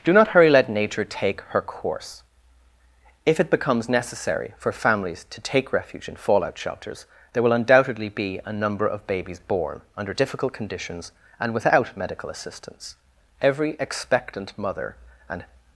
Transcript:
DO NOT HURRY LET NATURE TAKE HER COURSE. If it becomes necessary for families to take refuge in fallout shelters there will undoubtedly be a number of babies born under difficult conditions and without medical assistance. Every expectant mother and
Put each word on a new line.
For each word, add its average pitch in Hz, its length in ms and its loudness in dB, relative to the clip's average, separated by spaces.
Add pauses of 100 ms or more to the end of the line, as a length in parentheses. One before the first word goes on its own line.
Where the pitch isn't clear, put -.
DO 165 100 4
NOT 214 160 8
HURRY 165 200 8
LET 131 200 8
NATURE 104 360 -2
TAKE - 440 -2
HER 101 120 2
COURSE. - 600 -8 (1040)
If 160 120 2
it 165 120 2
becomes 131 360 0
necessary - 720 -2
for - 140 -2
families 101 580 0
to - 100 -16
take - 320 -2
refuge - 380 -4
in - 60 -12
fallout 95 420 0
shelters - 480 -10 (280)
there 120 100 0
will 120 100 4
undoubtedly 120 560 4
be 98 340 -6
a 107 100 -8
number 104 340 -2
of - 180 -4
babies 90 320 -6
born 78 440 -4 (140)
under 98 200 -8
difficult 135 380 -2
conditions 90 580 -10 (280)
and 117 140 -4
without 127 420 2
medical 90 360 -8
assistance. - 640 -16 (460)
Every 151 380 0
expectant - 800 -4
mother 87 400 -6 (320)
and 90 160 -8 (300)